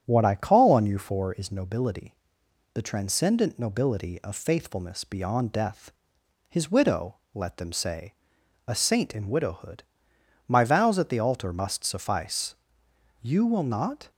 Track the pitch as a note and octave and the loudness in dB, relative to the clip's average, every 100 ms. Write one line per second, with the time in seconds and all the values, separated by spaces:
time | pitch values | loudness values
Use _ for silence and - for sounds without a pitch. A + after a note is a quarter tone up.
0 | - A#2 A2 G2+ - G#3+ B3+ B2+ G#2 G2 | 4 4 4 2 4 8 8 6 4 -2
1 | - G2 F#2+ F#2 F#2+ G2 F#2+ A2 B2+ F#2+ | -2 -2 -2 -4 -6 -6 -4 -2 -2 -4
2 | - _ _ _ _ _ _ A#2 - G#2+ | -12 _ _ _ _ _ _ -8 -4 -4
3 | G2 - F3 A#3 A2+ - A#2 G2+ C3+ G#2 | -2 0 2 2 0 -2 -4 0 0 0
4 | F2 F2 G2+ - - E3 - F#2+ F2+ - | -6 -8 -10 -6 -2 -2 -2 -8 -8 -10
5 | - G2 F#2 A#2+ A#2 A2 G#2 - - _ | -8 -6 -2 -2 -2 -2 -4 -6 -20 _
6 | _ _ _ _ _ E3+ D#3 A#3 C4+ F2 | _ _ _ _ _ -4 0 2 2 0
7 | F2 - _ G#2 F2+ - F2 - F2+ E2 | -4 -14 _ -6 -6 -6 -8 -4 -4 -6
8 | E2 _ _ _ _ _ - A#2 - A#3 | -10 _ _ _ _ _ -6 -2 2 0
9 | F#3 G#2+ G2 D3 A#2+ - G2+ - _ _ | 0 -6 -4 -2 -4 -8 -16 -18 _ _
10 | _ _ _ _ - A#2+ A#2+ D#3+ A#3 G3 | _ _ _ _ 2 4 6 6 4 2
11 | - A#2+ A#2 B2+ F#2 F2 G2 - - F#2+ | 0 0 0 0 -4 -4 -4 -4 -6 -6
12 | - F#2+ D#2+ - - - _ _ _ _ | -2 -2 -2 -6 -6 -12 _ _ _ _
13 | _ _ A#2 F3 A#3 A3 C#3 G#2+ F3+ D4+ | _ _ -2 0 2 0 0 0 -2 -4
14 | - | -14